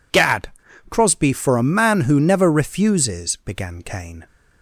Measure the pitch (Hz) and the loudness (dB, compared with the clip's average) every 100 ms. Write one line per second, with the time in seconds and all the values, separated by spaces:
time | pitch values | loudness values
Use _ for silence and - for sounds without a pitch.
0 | _ 180 160 110 - - _ - - - | _ 0 2 0 -6 -20 _ -20 -6 0
1 | 220 - 143 127 - 123 127 196 226 208 | 2 2 0 0 0 2 2 2 2 2
2 | 131 147 156 190 185 151 - - 214 190 | 2 2 4 4 4 2 -2 -2 0 2
3 | 110 87 85 - - 98 92 87 - 98 | -2 -6 -8 -10 -10 -10 -10 -10 -12 -12
4 | 85 82 - _ _ _ | -12 -18 -20 _ _ _